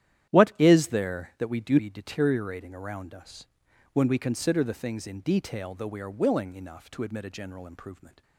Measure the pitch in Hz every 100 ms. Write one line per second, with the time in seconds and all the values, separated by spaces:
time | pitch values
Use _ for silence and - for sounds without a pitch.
0 | _ _ _ 170 208 - 156 165 143 110
1 | 92 90 87 _ 117 117 110 139 107 101
2 | - - 147 127 101 92 90 92 98 101
3 | 90 95 - - - _ _ _ _ 143
4 | 131 127 127 117 - 165 123 104 123 110
5 | 101 98 123 190 - 110 92 92 107 101
6 | 98 101 277 180 95 95 90 82 - -
7 | 107 107 98 98 98 92 90 85 101 92
8 | - _ _